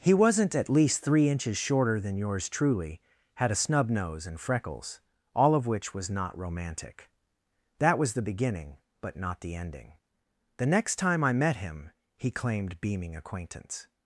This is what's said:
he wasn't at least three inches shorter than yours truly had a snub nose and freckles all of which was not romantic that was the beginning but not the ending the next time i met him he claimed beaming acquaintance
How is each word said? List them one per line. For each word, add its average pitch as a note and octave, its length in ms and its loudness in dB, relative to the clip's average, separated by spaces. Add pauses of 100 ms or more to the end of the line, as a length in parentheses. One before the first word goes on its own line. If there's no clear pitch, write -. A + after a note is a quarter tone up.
he F#3+ 120 8
wasn't G#3 400 4
at - 120 0
least D3 360 4
three D3 260 4
inches C3 300 -2
shorter B2 400 2
than G2 180 -2
yours G2+ 320 -2
truly F2+ 520 0 (340)
had A#2+ 160 0
a G#2 40 0
snub C#3+ 320 2
nose F2 380 -2
and E2 140 -10
freckles F2+ 600 -6 (360)
all C#3+ 180 6
of C3+ 140 2
which A2 260 -2
was F#2+ 160 -6
not G2 260 -4
romantic E2+ 760 -8 (640)
that E3 220 4
was C#3 140 0
the A#2+ 100 -2
beginning F#2+ 540 -4 (220)
but G2 160 -8
not F2+ 260 -6
the E2+ 120 -8
ending D#2+ 400 -10 (640)
the B2+ 80 0
next F#3 300 2
time F3 280 0
i C3 100 2
met C#3+ 240 2
him D#2 340 -10 (260)
he B2+ 140 -4
claimed G2 500 -4
beaming F2+ 340 -4
acquaintance - 760 -12 (160)